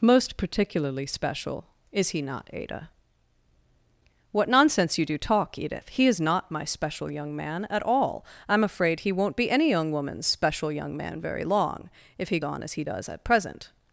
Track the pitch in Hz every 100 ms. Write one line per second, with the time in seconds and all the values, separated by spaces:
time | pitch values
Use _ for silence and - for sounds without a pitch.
0 | 220 254 - - 185 - 202 170 143 131
1 | 135 - 143 135 - 135 - _ _ 202
2 | 185 165 139 131 - - - - 160 _
3 | _ _ _ _ _ _ _ _ _ _
4 | _ _ _ 208 214 254 294 - 170 -
5 | 156 151 - 214 165 - 151 - - -
6 | 262 175 156 180 - 156 160 - 156 -
7 | 151 147 147 147 151 165 208 208 - 262
8 | 185 - - - - 208 208 - 170 165
9 | 202 185 196 - 240 262 320 180 156 151
10 | 139 - - - 156 - 156 147 147 147
11 | - 160 165 - 165 202 165 - - -
12 | - - 185 170 147 143 160 - 147 95
13 | - 82 - 233 175 - - _ _